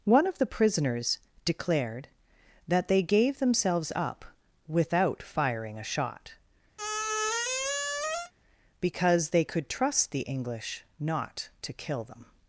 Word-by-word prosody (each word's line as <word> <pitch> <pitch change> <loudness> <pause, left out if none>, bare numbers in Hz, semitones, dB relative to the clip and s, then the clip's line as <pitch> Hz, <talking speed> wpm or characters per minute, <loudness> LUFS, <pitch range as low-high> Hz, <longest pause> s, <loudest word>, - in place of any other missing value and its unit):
One 255 - +8
of 375 -4 -3
the 265 - +3
prisoners 145 - +2 0.3
declared 145 -7 -1 0.6
that 180 +2 +2
they 190 0 +5
gave 225 +10 +4
themselves 205 - +2
up - - -3 0.4
without 170 +3 +2
firing 115 -8 -2
a 110 - -10
shot, - - -4 2.5
because 175 -2 +3
they 170 -2 +5
could 160 -4 -4
trust 270 - +2
the 140 - -2
English 125 -4 -6 0.2
not 155 +1 -3
to - - -6
kill - - -5
them. - - -19
170 Hz, 115 wpm, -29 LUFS, 135-195 Hz, 2.5 s, One